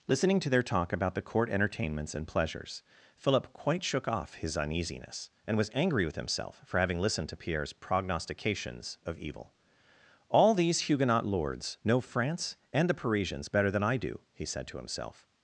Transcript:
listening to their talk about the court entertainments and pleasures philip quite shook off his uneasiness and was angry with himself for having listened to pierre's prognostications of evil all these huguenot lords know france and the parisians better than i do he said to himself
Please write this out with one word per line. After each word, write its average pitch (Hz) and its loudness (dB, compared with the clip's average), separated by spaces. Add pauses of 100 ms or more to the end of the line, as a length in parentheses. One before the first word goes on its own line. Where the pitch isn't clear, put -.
listening 190 4
to 147 -2
their 127 4
talk 90 2
about 92 0
the - -2
court 117 0
entertainments 80 0
and 80 -4
pleasures - -2 (360)
philip 135 2
quite 170 -2
shook - -2
off 101 -4
his 80 -6
uneasiness 82 -4 (160)
and 107 0
was 107 0
angry 135 2
with 76 -4
himself - -6
for - -2
having 90 2
listened 90 0
to - -10
pierre's 76 -4
prognostications 90 -4
of 85 -6
evil - -10 (760)
all 185 6
these 170 2
huguenot 127 4
lords 76 -2
know 120 4
france 127 -4 (160)
and 170 4
the 170 2
parisians 98 0
better 101 4
than 98 2
i 120 2
do 76 -6 (100)
he 78 -8
said 65 -6
to - -12
himself - -10 (160)